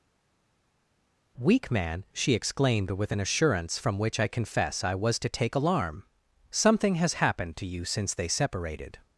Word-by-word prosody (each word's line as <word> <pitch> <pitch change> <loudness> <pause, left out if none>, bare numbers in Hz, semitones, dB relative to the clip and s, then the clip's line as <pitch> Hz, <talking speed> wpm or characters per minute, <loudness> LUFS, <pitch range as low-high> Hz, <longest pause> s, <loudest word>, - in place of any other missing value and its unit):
Weak 205 - +3
man," 90 -5 -2
she - - +2
exclaimed 115 -8 +1
with 100 +2 -3
an 105 - -1
assurance 100 - +1
from 100 -4 -2
which, 110 +1 -1
I 110 - +3
confess, 115 -4 -2
I 90 - 0
was 115 +4 0
to 120 - -3
take 115 -1 -2
alarm, 165 +7 0 0.5
"something 215 -3 +4
has 170 -1 +2
happened 85 -2 0
to 100 - -8
you 90 -1 -8
since 100 0 -1
they 85 - -4
separated! 85 - -3
105 Hz, 155 wpm, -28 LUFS, 90-140 Hz, 0.5 s, something